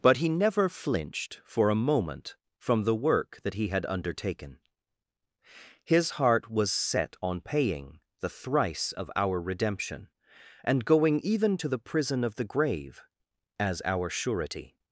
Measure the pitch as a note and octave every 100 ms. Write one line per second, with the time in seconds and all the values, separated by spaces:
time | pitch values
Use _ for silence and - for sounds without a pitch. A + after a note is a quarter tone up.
0 | B2+ C3 D#3+ E3 G#3+ G#3 F#3+ - D3+ G2+
1 | D2 - - - _ - G#2 G#2+ B2+ C#3+
2 | D#2+ C#2 - - _ _ - A2+ G#2 A2+
3 | C#3+ G2+ - - G#2 F#2+ G2+ F#2+ E2 F#2
4 | F2 D#2+ G2+ E2+ D2 C2 _ _ _ _
5 | _ _ _ _ _ - - _ - E3
6 | E3 - C3 A2+ A2+ A2 G#2 - - G#2+
7 | D2+ - F#2 F2+ - D3+ B2 D2+ C#2 D2
8 | _ _ F2+ - B2+ C#3+ G2 D#2 - -
9 | F#2 - G2 F2+ E2+ F2+ G#2+ G2+ - D#2
10 | G2+ _ _ - - - - C3+ A2+ D#3
11 | D#3 D3+ F3+ G#3+ G#3+ F#3+ D3 B2 - D#3+
12 | C#3 C3 A#2+ G#2 G#2+ C3+ D3+ E2 C#2 -
13 | _ _ _ _ _ - G2+ E2+ - F#2
14 | F2 - B2+ G2+ D2+ D#2 C2 _ _